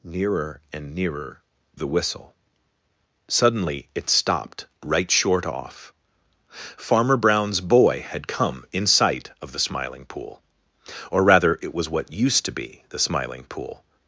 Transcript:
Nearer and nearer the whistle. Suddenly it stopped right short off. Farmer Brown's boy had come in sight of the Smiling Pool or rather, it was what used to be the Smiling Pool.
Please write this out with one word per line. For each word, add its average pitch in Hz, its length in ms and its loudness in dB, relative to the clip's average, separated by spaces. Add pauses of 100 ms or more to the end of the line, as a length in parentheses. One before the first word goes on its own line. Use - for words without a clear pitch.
Nearer 85 580 -4 (120)
and 73 220 -10
nearer 73 460 -6 (340)
the 78 120 -6
whistle. 78 480 -2 (920)
Suddenly 92 680 0
it 82 140 -4
stopped - 580 -2 (160)
right 82 260 -2
short 92 360 2
off. 65 480 -10 (560)
Farmer - 680 0
Brown's 107 440 2
boy 87 460 4
had 76 200 -8
come 67 460 -4
in 98 140 -2
sight 82 440 2 (100)
of 69 100 -14
the 65 80 -8
Smiling 67 460 -6
Pool - 360 -14 (680)
or 95 120 4
rather, 87 380 6
it 85 120 -8
was 80 160 -4
what 80 220 -4
used 120 340 0
to - 60 -4
be - 380 -12
the - 100 -10
Smiling 64 440 -4
Pool. - 400 -12 (240)